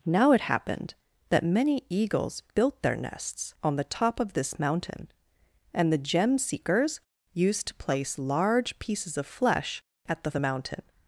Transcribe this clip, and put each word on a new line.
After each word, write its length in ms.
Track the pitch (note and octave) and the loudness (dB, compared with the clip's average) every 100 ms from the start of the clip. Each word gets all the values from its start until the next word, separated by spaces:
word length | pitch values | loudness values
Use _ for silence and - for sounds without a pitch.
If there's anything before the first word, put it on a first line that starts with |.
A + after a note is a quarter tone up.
Now 260 | D#3+ F3+ C#4 | 2 4 6
it 100 | B3+ | 6
happened 540 | - B2+ - - - - _ _ _ | 4 -2 0 -6 -6 -14 _ _ _
that 140 | E3+ | 2
many 420 | E3 G3 C#4+ C#4 _ | 4 2 2 0 _
eagles 520 | F3+ G#3+ C#3+ - - _ | -2 0 0 -2 -8 _
built 260 | - D3+ - | 0 0 2
their 140 | B2+ | -2
nests 580 | A2+ B2 - - - - _ | -2 -6 -8 -12 -10 -14 _
on 120 | D#3 | -2
the 80 | C#3+ | -2
top 360 | C#3+ - A#3 - | -4 0 -2 0
of 140 | G#3+ | -2
this 240 | - C3+ - | -2 -4 -2
mountain, 540 | D3 E3 - - - _ _ _ _ _ _ | -2 -2 -4 -12 -16 _ _ _ _ _ _
and 200 | - E3 | 0 2
the 40 | D#3 | 2
gem 400 | C#3 E3+ A3 C4+ | 2 2 2 2
seekers 640 | - - - G3 D4+ - _ _ _ | 0 -4 0 0 0 -4 _ _ _
used 340 | F3 F#3 G#3 - | 0 0 0 -6
to 80 | |
place 440 | - - C#3 C3+ - | -8 -4 -2 -4 -6
large 580 | C3+ C#3+ G3 A#3+ A#3+ - | -2 0 2 2 0 -8
pieces 380 | - G#3 F3 D3+ | -6 -6 -4 -6
of 100 | - | -8
flesh 540 | - B3+ - - - _ _ - | 0 2 2 -2 -10 _ _ -8
at 160 | E3 | -4
the 80 | D3+ | -2
the 80 | C#3+ | -2
mountain. 440 | C#3 C3 - - _ _ | -2 -2 -6 -12 _ _